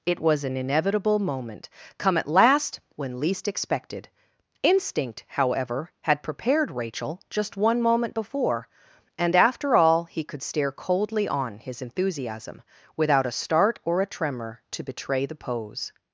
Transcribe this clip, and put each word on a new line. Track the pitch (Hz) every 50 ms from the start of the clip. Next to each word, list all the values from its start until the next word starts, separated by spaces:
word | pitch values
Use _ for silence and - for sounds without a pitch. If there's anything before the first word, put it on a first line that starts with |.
| _
It | 175 175 -
was | 160 160 151 143 143
an | 131 131
inevitable | 131 127 131 139 156 160 196 196 208 180 214 214 214
moment, | 202 170 139 131 123 113 104 - - - _ - - - _
come | - - 190 175
at | 165 -
last | - 156 185 214 254 277 294 - - - - _ _ _
when | - 139 131 123 123
least | 139 170 190 - -
expected; | 208 196 - - _ 156 127 - _ - 95 - - _ _ _ _ _ _ _ _ _ _ -
instinct, | 320 381 392 - - - - 139 123 110 - -
however, | _ - - 135 127 120 123 127 - 123 131 160 - _ _
had | - 165 151 - -
prepared | - 143 - - 233 285 320 302 196
Rachel, | 143 123 117 117 - - 123 127 170 190 _ _
just | - 214 208 - -
one | 196 202 226 233 240
moment | 233 233 233 233 240 - -
before; | 226 208 - - 285 262 160 120 117 117 _ _ _ _ _ _ _ _ _ _
and | - 175 175 170
after | 180 196 247 254 - - 285 262
all | 190 165 160 165 165 170
he | - - 160 151
could | - - 139
stare | - - - 156 143 139
coldly | 135 - - - 180 185 208 208 220 214 208
on | - - 143 131 117 101
his | 110 - 131 123 -
enthusiasm, | 131 120 _ - 190 196 165 151 127 113 110 110 - - - - - _ _ _ _ _ _
without | - 156 147 143 135 127
a | 123
start | - - - - 165 160 185 226 233 - _
or | 170 170 185
a | 196
tremor | 196 - - 170 147 135 120 113 113 110 - _ _
to | - - 143
betray | 139 127 - - - 139 131 139
the | 139 156
pose. | _ - - 123 117 110 104 110 - - - _ _ _ _